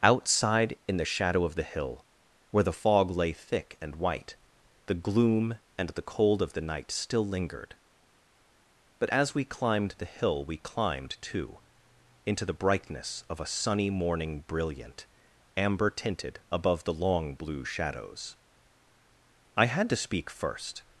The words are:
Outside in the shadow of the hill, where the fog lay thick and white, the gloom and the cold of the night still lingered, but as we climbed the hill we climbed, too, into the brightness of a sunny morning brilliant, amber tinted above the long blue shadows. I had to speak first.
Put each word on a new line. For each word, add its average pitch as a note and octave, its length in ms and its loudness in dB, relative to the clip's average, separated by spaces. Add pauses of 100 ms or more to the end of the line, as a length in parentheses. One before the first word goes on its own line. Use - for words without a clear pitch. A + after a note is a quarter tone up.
Outside A2+ 720 4 (100)
in F#2+ 100 0
the D#2+ 80 0
shadow F2+ 400 2
of D#2+ 80 -2
the D#2+ 100 -2
hill, C2+ 420 -6 (460)
where G#2 100 6
the F2+ 100 2
fog G2+ 380 4
lay F2 220 0
thick - 500 -6
and D2+ 140 -10
white, D#2+ 400 -4 (500)
the G2 80 0
gloom A2+ 640 2 (200)
and F2 140 -2
the - 160 -8
cold G#2 340 4
of E2+ 120 0
the E2+ 80 -4
night D#2 320 -6
still - 340 -2
lingered, F#2 480 -6 (1300)
but - 100 0
as C#3 260 0
we C#3+ 100 0
climbed G#2+ 520 0
the G2 100 -8
hill D#2 380 0
we D#2+ 120 -4
climbed, D2+ 640 -4
too, - 380 -8 (680)
into G#2+ 220 -2
the F2+ 80 -4
brightness - 760 -2
of D#2+ 120 -8
a D#2 60 -6
sunny G2+ 440 0
morning E2 560 -2
brilliant, D2+ 600 -4 (480)
amber G2+ 360 2
tinted - 500 -6 (100)
above F2 340 2
the E2+ 100 -2
long D#2+ 400 0
blue D2 280 -6
shadows. B1+ 720 -8 (1200)
I G#2+ 80 6
had D#3 240 0
to A#2 80 2
speak - 320 -4
first. - 540 -8 (180)